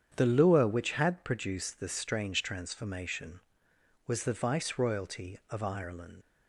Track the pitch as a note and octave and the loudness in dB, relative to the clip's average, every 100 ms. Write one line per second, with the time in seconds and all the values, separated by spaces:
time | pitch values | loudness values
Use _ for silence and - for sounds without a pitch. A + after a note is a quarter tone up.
0 | _ - B2+ B2 F3 E3 A2+ A#2 - - | _ 0 4 8 8 8 6 2 -2 0
1 | D#3+ F3 - A#2+ G2 F#2 - - F#2 - | 0 0 -4 -4 -2 -4 -6 -6 -6 -6
2 | - A2 G2+ F#2 - F#2+ F2 - G#2+ F#2 | -4 -4 -2 -4 -4 -8 -8 -8 -6 -6
3 | F2 - D#2+ F2 _ _ _ _ _ _ | -6 -8 -10 -16 _ _ _ _ _ _
4 | - A#2 - A2 A#2+ C3 - - B2 G#2 | -4 -2 -2 0 0 0 -2 0 0 0
5 | F#2 - F#2 G2 _ G#2+ G#2 G2 F2 F2 | -4 -10 -12 -14 _ -4 -4 -4 -8 -10
6 | F2 F2+ _ _ | -14 -18 _ _